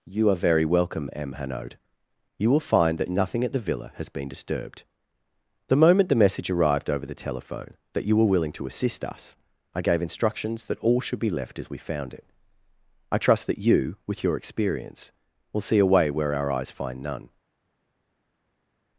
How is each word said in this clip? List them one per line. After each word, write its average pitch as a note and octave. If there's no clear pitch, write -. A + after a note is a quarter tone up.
"You G#2
are G2
very E2+
welcome, E2
M. C#2+
Hanaud. C2
You G#2+
will C#3+
find E2
that D#2+
nothing F#2+
at B2
the C3
villa C2+
has D#2+
been C#2
disturbed. C2
The C3+
moment F3+
the A#2
message F#2+
arrived D#2
over C#2+
the C2+
telephone B1
that -
you G#2+
were A2+
willing F2+
to -
assist -
us -
I F#2+
gave E2+
instructions A2
that -
all A#2+
should A#2+
be A2+
left C#2+
as C#2+
we C#2
found C#2
it. -
I G#2+
trust -
that -
you, F#2
with -
your E2+
experience, C#2+
will G#2
see -
a G2
way F2+
where D2
our C#2+
eyes C2
find C2
none." C2